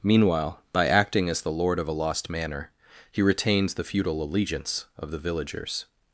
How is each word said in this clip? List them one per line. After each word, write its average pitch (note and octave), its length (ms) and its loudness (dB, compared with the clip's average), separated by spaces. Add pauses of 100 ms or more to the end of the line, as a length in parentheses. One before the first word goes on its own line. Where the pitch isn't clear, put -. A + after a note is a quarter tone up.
Meanwhile, G2 580 2 (120)
by F2 140 4
acting F#2+ 420 4
as E2 120 -2
the E2 100 -4
lord F2 280 0
of D#2+ 80 -4
a D#2+ 40 -4
lost D#2 380 -4
manor, D2+ 420 -6 (400)
he G#2 100 -2
retains G2 520 2
the - 100 -4
feudal E2+ 400 -2
allegiance D#2 640 -4 (120)
of D2+ 120 -10
the D#2+ 80 -6
villagers. E2+ 680 -6 (280)